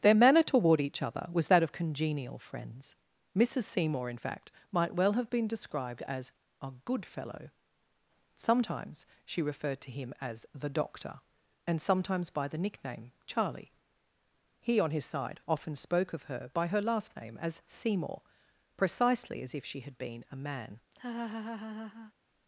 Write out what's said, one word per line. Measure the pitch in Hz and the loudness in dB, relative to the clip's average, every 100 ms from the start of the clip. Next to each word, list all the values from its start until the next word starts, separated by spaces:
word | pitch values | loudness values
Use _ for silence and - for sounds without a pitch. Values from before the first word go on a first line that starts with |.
Their | 208 | 8
manner | 214 247 311 | 10 10 8
toward | 320 254 170 156 | 6 6 6 6
each | 143 - | 4 -2
other | 120 - - | -2 -2 -2
was | 170 156 | -2 6
that | 180 | 6
of | 160 | 6
congenial | - 170 139 156 147 123 131 | -2 -4 0 -2 -2 -4 -10
friends. | - 120 113 120 - - _ _ _ | -10 -10 -10 -12 -16 -20 _ _ _
Missus | 185 240 269 | 2 2 2
Seymour, | - - 156 143 123 | 0 0 2 0 -2
in | |
fact, | 120 - - - _ _ | -4 -6 -6 -12 _ _
might | 180 170 | 0 2
well | 175 196 | 4 4
have | 214 240 | 2 0
been | 240 220 | 0 0
described | 220 - 143 127 120 | -4 -4 -4 -4 -8
as | - 131 127 _ _ _ | -6 -6 -6 _ _ _
"a | 135 127 | -10 -8
good | - 247 | -4 -4
fellow." | - - - - 139 _ _ _ _ _ _ _ _ - | -4 -10 -10 -10 -14 _ _ _ _ _ _ _ _ -4
Sometimes | - 240 226 127 - 151 - _ | 2 4 2 -4 -6 -12 -16 _
she | - - | -6 -2
referred | 147 147 147 135 | -2 -2 -4 -4
to | - | -8
him | 117 127 - | -8 -8 -8
as | 131 113 - | -8 -8 -12
"the | 135 143 | -8 -4
doctor," | 139 - - - 135 _ _ _ _ - | -2 -2 -6 -12 -12 _ _ _ _ -2
and | 160 | 0
sometimes | - 185 180 185 170 | 2 2 2 -2 -2
by | 151 143 | -4 -4
the | 156 | -2
nickname | 202 - 135 120 117 _ - | -4 -4 -10 -10 -14 _ -6
"Charlie." | - 185 117 - _ _ _ _ _ _ _ _ _ | -2 -2 -4 -14 _ _ _ _ _ _ _ _ _
He, | - 233 | 2 4
on | 160 | 4
his | 156 | 0
side, | - 147 120 - - | -2 -4 -4 -8 -2
often | 156 - | 0 0
spoke | 147 - 175 185 | -6 0 0 0
of | 156 | -6
her | - 123 123 | -8 -8 -4
by | 170 170 | -2 0
her | 208 | 0
last | 208 226 - - | 0 -2 -4 -12
name | 113 113 | -14 -6
as | 165 - _ | -6 -6 _
"Seymour," | - 233 196 156 - _ _ _ _ _ - | -4 0 0 -2 -6 _ _ _ _ _ 0
precisely | 185 - 240 247 - - | 0 4 2 2 -2 -8
as | 127 | -6
if | 147 | -8
she | - 139 | -8 -10
had | 123 127 | -12 -10
been | 127 117 - | -8 -8 -12
a | 131 | -10
man. | 143 135 110 104 _ - 247 233 233 220 220 220 220 214 220 226 220 _ _ _ | -6 -4 -6 -10 _ -14 -10 -6 -6 -8 -8 -10 -10 -10 -12 -14 -20 _ _ _